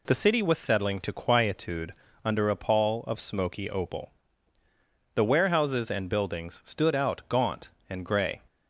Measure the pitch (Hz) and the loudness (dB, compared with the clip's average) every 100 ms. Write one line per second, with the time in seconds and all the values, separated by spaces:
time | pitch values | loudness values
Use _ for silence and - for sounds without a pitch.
0 | - 131 202 233 190 160 - 107 101 98 | 2 2 4 2 0 0 2 2 2 -2
1 | - - - 120 110 95 - 85 82 - | -6 -6 2 4 4 -2 -6 -6 -6 -12
2 | - _ 113 107 104 101 - 107 107 113 | -20 _ -2 0 0 0 2 2 2 -2
3 | 120 110 - 101 90 - 98 98 85 85 | -6 -6 -4 -2 -2 -4 -6 -4 -4 -8
4 | - _ _ _ _ _ _ _ _ _ | -10 _ _ _ _ _ _ _ _ _
5 | _ - 110 147 190 170 147 131 113 104 | _ 0 2 4 4 2 2 0 -2 -4
6 | 95 104 98 87 85 - - - 160 143 | -2 -2 0 -4 -8 -12 -16 0 0 2
7 | 135 - - 123 117 - - _ _ 92 | -2 -4 -2 0 0 -2 -12 _ _ -8
8 | 90 104 92 - _ _ | 0 0 2 -4 _ _